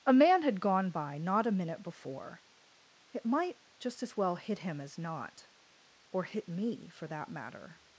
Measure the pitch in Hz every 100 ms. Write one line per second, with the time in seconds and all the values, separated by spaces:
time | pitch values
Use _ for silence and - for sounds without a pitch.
0 | - 262 311 370 294 190 202 190 190 160
1 | 147 143 170 202 226 190 165 165 185 -
2 | 135 135 - 170 _ _ _ _ _ _
3 | _ - 226 277 359 - _ _ 247 -
4 | 233 - 185 175 - 202 180 147 139 -
5 | 165 160 107 - - _ _ _ - _
6 | _ 185 175 214 - 170 226 - - -
7 | 160 156 - 156 117 - - 160 -